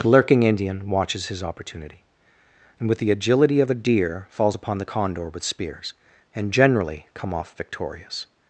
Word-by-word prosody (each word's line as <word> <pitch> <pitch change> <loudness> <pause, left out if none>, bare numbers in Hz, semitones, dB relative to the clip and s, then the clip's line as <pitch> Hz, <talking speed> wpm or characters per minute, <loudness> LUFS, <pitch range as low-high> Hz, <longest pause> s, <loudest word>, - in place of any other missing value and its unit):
The 115 - +2
lurking 135 +1 +7
Indian 100 -3 +1
watches 95 0 -1
his 95 -1 -7
opportunity, 85 -3 -11 0.7
and 115 - -2
with 115 - +1
the 110 -3 -1
agility 125 +8 +4
of 135 -1 +3
a - - +3
deer 100 -6 0
falls 105 -2 +1
upon 105 0 -5
the 100 - -5
condor 90 -6 -4
with - - -12
spears, - - -5 0.4
and 105 -2 -4
generally 95 - +3
come - - -7
off - - -7
victorious. - - -8
105 Hz, 170 wpm, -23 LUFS, 95-115 Hz, 0.7 s, lurking